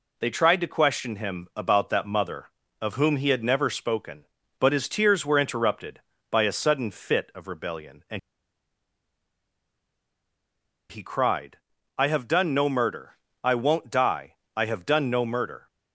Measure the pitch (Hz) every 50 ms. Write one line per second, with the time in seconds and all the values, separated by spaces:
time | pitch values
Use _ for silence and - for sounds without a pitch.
0 | _ _ _ _ 120 120 117 - 165 165 180 185 175 - - - 156 143 135 -
1 | - 123 110 101 110 101 92 87 87 - _ 110 98 92 104 101 101 - - 101
2 | 85 104 104 107 98 85 78 73 - - _ _ _ _ _ _ 110 107 95 123
3 | 143 156 151 135 139 143 131 120 113 120 131 139 147 127 - - _ 120 113 107
4 | - - 73 76 _ _ _ _ _ _ _ _ 131 135 143 139 127 - - -
5 | 214 208 202 175 - 143 147 143 143 135 - 117 117 107 104 - - 78 69 -
6 | _ _ _ _ _ _ - 113 110 104 95 - - 151 151 139 123 107 - -
7 | - - 143 104 - - _ 95 87 95 90 78 87 87 82 80 76 71 67 76
8 | _ _ 110 98 _ _ _ _ _ _ _ _ _ _ _ _ _ _ _ _
9 | _ _ _ _ _ _ _ _ _ _ _ _ _ _ _ _ _ _ _ _
10 | _ _ _ _ _ _ _ _ _ _ _ _ _ _ _ _ _ _ - 110
11 | 92 - - 135 131 120 95 71 71 69 - _ _ _ _ _ _ _ _ -
12 | 139 147 156 143 123 107 156 180 190 165 139 139 143 143 135 127 120 107 87 73
13 | 65 - - _ _ _ _ _ - 127 127 120 117 143 160 165 - 123 - 131
14 | 127 117 85 71 67 - _ _ _ _ _ 110 113 110 113 95 87 - 147 156
15 | 143 127 123 123 120 117 117 123 117 85 67 64 - _ _ _ _ _